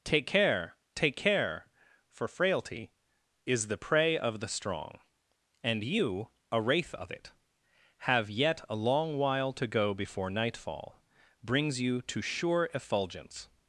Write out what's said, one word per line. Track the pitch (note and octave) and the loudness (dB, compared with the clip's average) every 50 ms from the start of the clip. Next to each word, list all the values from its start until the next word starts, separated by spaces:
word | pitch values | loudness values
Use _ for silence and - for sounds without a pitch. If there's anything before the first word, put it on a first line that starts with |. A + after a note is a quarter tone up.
| _ | _
Take | - D#3+ D3+ B2+ | 2 2 2 2
care, | - - G3 G#3 E3+ A#2 F#2 E2+ - - _ _ _ _ | 2 2 4 4 4 2 0 -2 -6 -10 _ _ _ _
take | - D#3+ D3+ C3 | 0 0 0 0
care! | - - G3+ G#3 F3 A#2+ F#2 D#2 F2 - _ _ _ - _ _ _ _ | 2 0 2 2 2 2 0 -2 -6 -10 _ _ _ -20 _ _ _ _
for | _ _ - A#2 | _ _ -6 -6
frailty | A2+ - - F3 F#3+ F3+ A#2+ - - - - A2 - _ _ _ _ _ _ _ _ _ _ _ | -6 -2 0 2 2 2 0 -2 -6 -10 -10 -12 -14 _ _ _ _ _ _ _ _ _ _ _
Is | B2+ B2+ A#2 G#2+ | 0 0 0 2
the | G#2+ G#2+ | -2 -4
prey | - - - D#3+ D3+ D#3+ E3 D#3+ | -4 0 2 4 4 6 4 2
of | - - A#2 A2 G#2 | 2 0 -2 -2 -4
the | A2 | -6
strong, | G#2+ - - - G#2 F2+ D2+ D2+ - - - _ _ _ _ _ _ _ _ _ _ _ _ | -6 -6 -4 -4 -4 -4 -4 -6 -10 -14 -18 _ _ _ _ _ _ _ _ _ _ _ _
and | - A#2 A2+ G#2+ G#2 | 0 0 0 0 0
you, | B2 F3+ A#3 F#3 A#2+ F#2 F#2+ A2+ - _ _ _ _ | -2 0 0 0 0 -2 -4 -6 -8 _ _ _ _
a | A#2 A#2 | 0 2
wraith | G#2+ A#2 C#3+ F3 - - - | 4 4 2 2 0 -4 -10
of | - F2 - | -12 -10 -12
it, | - - - - - _ _ _ _ _ _ _ _ _ _ _ _ _ | -12 -14 -14 -20 -20 _ _ _ _ _ _ _ _ _ _ _ _ _
Have | - - B2+ A#2+ G#2+ G#2+ | 2 4 4 4 2 0
yet | G#2 G#2+ C#3 D#3+ D#3+ - - - | 0 2 2 2 2 -2 -4 -6
a | A2+ | -4
long | G#2+ G#2+ A#2+ C3 D3+ D#3+ D#3+ D3+ | 0 2 2 2 2 2 0 0
while | C#3 C#3 C#3 C3 C3+ C3+ C3+ C3 | 0 0 0 0 0 -2 -2 -2
to | - C3+ | -4 -4
go | A2+ A2 A2+ G#2 G#2 G2+ | 0 2 2 2 2 0
before | G2 G2 - - G2+ F#2+ F#2+ | -2 -4 -4 -2 -4 -2 -2
nightfall | F#2+ G#2+ A2+ A#2 - - - - D#2 - - - - _ _ _ _ _ _ _ _ _ - | 0 0 0 -2 -2 -6 -8 -8 -8 -8 -10 -12 -16 _ _ _ _ _ _ _ _ _ -2
Brings | A2+ B2+ C#3 D3+ D3+ C#3 B2 | 0 2 2 2 0 0 0
you | B2 B2+ B2 B2 | 0 0 0 0
to | - - - A2 | -2 -4 -4 -4
sure | G2+ - - - F3+ E3+ E3+ E3+ E3+ - - | -4 -4 -4 0 0 2 2 2 0 0 -4
effulgence! | C3 - - A2+ G2+ G2 F2+ F2+ E2 - - - - - - _ _ _ | -8 -2 0 0 0 0 -2 -6 -12 -14 -14 -16 -16 -16 -16 _ _ _